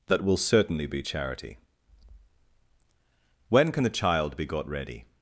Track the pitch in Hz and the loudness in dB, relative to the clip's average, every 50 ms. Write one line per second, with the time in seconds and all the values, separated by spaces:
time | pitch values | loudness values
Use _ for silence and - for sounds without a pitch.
0 | _ - 98 82 90 98 95 90 - - 120 110 98 - 85 76 73 67 71 69 | _ 0 0 2 4 2 2 2 2 4 4 4 4 2 -2 -4 -4 -4 -6 -8
1 | 69 - - 78 69 65 65 - - 53 55 - _ _ _ _ _ _ - _ | -8 -6 -6 -6 -6 -6 -6 -8 -12 -16 -16 -18 _ _ _ _ _ _ -20 _
2 | - - - - _ _ _ _ _ _ _ _ _ _ _ _ _ _ _ _ | -20 -20 -20 -20 _ _ _ _ _ _ _ _ _ _ _ _ _ _ _ _
3 | _ _ _ _ _ _ _ _ _ _ 110 131 156 165 - 151 131 110 - - | _ _ _ _ _ _ _ _ _ _ 4 4 4 4 2 0 0 0 -2 0
4 | 107 92 85 78 76 73 71 - 80 69 80 76 - 71 73 71 65 - 60 57 | 0 2 2 2 0 -2 -4 -8 -8 -4 -4 -6 -6 -6 -8 -8 -8 -10 -12 -16
5 | - _ _ _ | -18 _ _ _